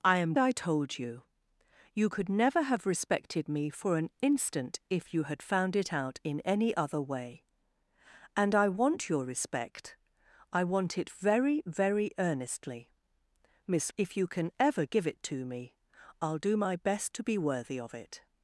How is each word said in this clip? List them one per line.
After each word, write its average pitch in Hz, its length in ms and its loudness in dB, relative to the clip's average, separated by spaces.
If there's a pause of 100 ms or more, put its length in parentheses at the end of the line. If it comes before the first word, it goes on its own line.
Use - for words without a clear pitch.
I 185 140 6
am 170 200 2
I 262 140 4
told 151 440 0
you. 120 280 -8 (680)
You 214 160 2
could 196 220 -2
never 233 320 4
have 269 240 0
respected - 640 -2
me 147 220 0
for 175 260 0
an 160 140 0 (100)
instant 254 580 0 (120)
if 175 240 -2
you 165 80 2
had 147 200 -6
found 185 320 0
it 202 160 0
out 131 320 -4
in 147 200 -4
any 214 340 2
other 151 240 -2
way; 127 440 -8 (920)
and 202 180 4
I 208 140 6
want 240 400 0
your 143 160 2
respect: - 720 -6 (540)
I 180 140 2
want 180 340 0
it 160 100 -4
very, 254 560 2
very 202 540 0
earnestly, 131 720 -4 (760)
Miss. 175 280 0
If - 220 -2
you 185 100 2
can 175 320 -2
ever 254 260 2
give 180 220 0
it - 160 -6
to 131 220 -6
me 123 320 -10 (440)
I'll 156 180 -2
do 208 180 2
my 190 180 0
best 196 380 -2
to 226 100 -10
be 220 140 0
worthy 135 420 -2
of 117 140 -10
it." - 320 -16 (180)